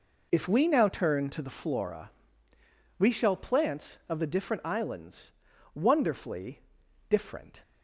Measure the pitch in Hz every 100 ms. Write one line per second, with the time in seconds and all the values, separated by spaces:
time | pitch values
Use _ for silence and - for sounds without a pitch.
0 | _ _ _ 160 - 226 330 277 208 -
1 | 165 143 139 147 131 - 165 123 92 82
2 | 90 _ _ _ _ _ _ _ _ _
3 | 208 226 220 185 - 254 302 147 - -
4 | - 160 156 185 - 220 156 202 175 95
5 | 82 - - _ _ _ - - 190 311
6 | 180 131 127 90 98 - _ _ _ _
7 | _ 202 - - - - _ _